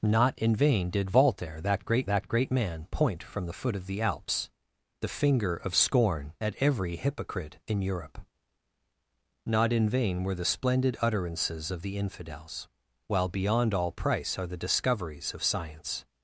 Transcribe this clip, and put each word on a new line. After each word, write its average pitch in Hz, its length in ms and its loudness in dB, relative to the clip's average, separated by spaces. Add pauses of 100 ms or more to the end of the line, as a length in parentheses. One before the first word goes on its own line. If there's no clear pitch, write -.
Not 113 360 4
in 113 160 4
vain 107 340 2
did 95 220 0
Voltaire, 95 520 2
that 98 240 0
great 117 240 0
that 101 240 0
great 120 240 0
man, 87 360 0
point 104 360 0
from - 240 -6
the 85 60 -6
foot - 240 -2
of 92 100 -6
the 98 140 -4
Alps, - 480 -2 (540)
the 107 60 -2
finger 107 500 2
of - 180 -4
scorn 85 640 2
at 107 200 -2
every 101 360 0
hypocrite 95 600 -4 (100)
in 104 140 2
Europe. 90 380 -4 (1300)
Not 113 280 2
in 110 160 4
vain 98 340 0
were 95 100 0
the 90 120 -4
splendid 127 560 0
utterances 87 680 -2
of 87 120 -4
the 98 160 -4
infidels, 80 720 -6 (360)
while 92 220 2
beyond 104 460 2
all 87 180 0
price - 460 -2
are 92 80 -4
the 87 100 -6
discoveries 90 800 -2
of - 100 -8
science. 80 640 -6 (180)